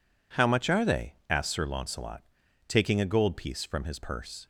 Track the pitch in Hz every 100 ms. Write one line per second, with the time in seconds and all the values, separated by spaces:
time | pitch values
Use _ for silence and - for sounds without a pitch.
0 | _ _ _ - 123 123 - 190 233 65
1 | 57 _ - 73 - - 73 67 64 -
2 | 58 53 _ _ _ _ _ 117 101 104
3 | 98 110 107 80 - 67 - 76 73 73
4 | - 62 - -